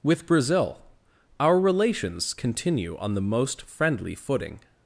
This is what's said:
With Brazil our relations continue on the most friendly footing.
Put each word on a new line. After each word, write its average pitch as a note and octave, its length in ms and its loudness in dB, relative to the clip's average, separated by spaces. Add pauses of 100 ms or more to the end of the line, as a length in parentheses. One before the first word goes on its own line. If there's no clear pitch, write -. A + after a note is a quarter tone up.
With D#3+ 220 2
Brazil D#3 600 0 (540)
our E3+ 180 4
relations F#3 720 0
continue A2+ 680 -2
on G#2 160 -2
the G2 60 0
most A2+ 420 -2
friendly F#2 520 -2
footing. - 460 -6 (240)